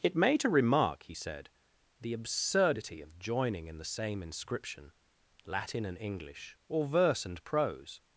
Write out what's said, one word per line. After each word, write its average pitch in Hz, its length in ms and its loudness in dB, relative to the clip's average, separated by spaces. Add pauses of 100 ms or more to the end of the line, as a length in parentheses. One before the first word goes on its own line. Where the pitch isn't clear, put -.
'It 180 120 4
may 185 200 6
to 269 140 2
remark,' 127 540 6
he 85 120 -12
said, 76 360 -8 (500)
'the 117 140 -4
absurdity 113 880 0
of 80 160 -18
joining 107 500 0
in 82 100 -10
the 78 60 -10
same 107 380 -4
inscription - 720 -8 (520)
Latin 95 420 -4
and 90 120 -6
English, 90 580 -8 (120)
or 156 180 0
verse 156 400 2
and 90 180 -8
prose. 87 560 -2 (160)